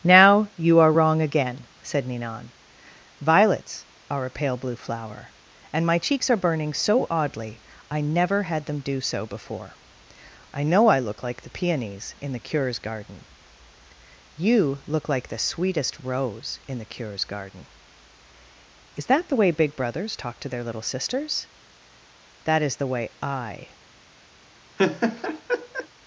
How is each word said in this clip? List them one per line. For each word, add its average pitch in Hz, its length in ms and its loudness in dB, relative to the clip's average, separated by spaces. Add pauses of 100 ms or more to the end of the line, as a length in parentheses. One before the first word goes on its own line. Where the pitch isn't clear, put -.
"'Now 196 520 8
you 165 240 6
are 160 140 8
wrong 160 300 4
again,' 127 440 0 (180)
said 135 240 -2
Ninon; 117 460 -8 (680)
'violets 165 640 4 (240)
are 139 160 -2
a 127 60 -6
pale 135 240 -2
blue 127 220 -6
flower, 113 560 -10 (400)
and 165 120 0
my 165 140 4
cheeks - 320 -2
are 226 60 4
burning 160 360 0
so 226 380 0
oddly 143 500 -4 (300)
I 151 80 -2
never 175 440 0
had 160 220 -4
them 147 140 -4
do 139 220 -4
so 110 260 -4
before. 101 480 -10 (800)
I 143 100 -2
know 180 240 6
I 139 140 6
look 110 200 -6
like 123 200 -6
the - 80 -16
peonies 120 720 -4
in 139 100 -6
the 127 80 -6
cure's 131 400 -4
garden.' 101 460 -10 (1120)
"'You 165 500 2
look 156 220 -2
like 135 180 -2
the 117 120 -8
sweetest 170 600 -2
rose 127 680 -6
in 135 120 -8
the 113 80 -8
cure's 107 400 -8
garden.' 98 400 -10 (1300)
"'Is - 120 -8
that 294 200 2
the 285 80 -2
way 202 160 4
big 151 240 0
brothers 131 400 -6
talk - 240 -10
to - 100 -10
their 123 140 -6
little 113 180 -6
sisters?' - 680 -6 (1000)
"'That 156 180 2
is 139 140 -2
the 139 100 -4
way 123 220 -4 (120)
I 131 480 -8 (2250)